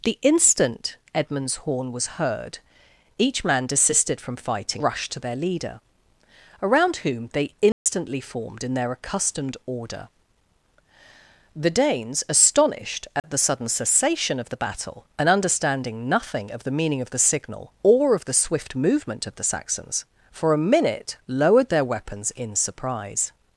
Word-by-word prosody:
The 225 - -1
instant 320 +5 +4 0.2
Edmund's 145 -4 -3
horn 130 -4 -5
was 120 0 -2
heard, - - -4 0.6
each 250 +5 0
man 130 -2 +1
desisted 140 +3 +4
from 125 - -9
fighting - - -5
rushed - - -2
to - - -7
their 120 -1 -7
leader, 165 - -5 0.8
around 320 - +3
whom 120 -9 -5
they 145 -1 -2
instantly 185 - +1
formed 115 -2 -10
in 125 +1 -5
their 125 -1 -2
accustomed 140 -1 -3
order. 120 -3 -9 1.5
The 160 +2 -1
Danes, 145 - 0
astonished 155 - +5
at 160 - -4
the 140 - -5
sudden 135 -4 +2
cessation 275 - +2
of - - -9
the - - -8
battle, - - -8
and - - +2
understanding 135 - +1
nothing 100 -6 -2
of 120 - -12
the 135 - -6
meaning 150 -2 -1
of 125 - -8
the 125 - -8
signal 150 +4 +2
or 250 +8 +6
of 180 - -5
the 130 - -7
swift 140 0 +1
movement 280 - -1
of - - -12
the - - -15
Saxons, - - -2 0.3
for 160 -1 0
a 155 +2 +1
minute 305 +9 +1
lowered 155 - +4
their 155 -4 +2
weapons 105 -3 -5
in 115 -5 -9
surprise. 105 0 -2
140 Hz, 150 wpm, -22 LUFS, 125-180 Hz, 1.5 s, or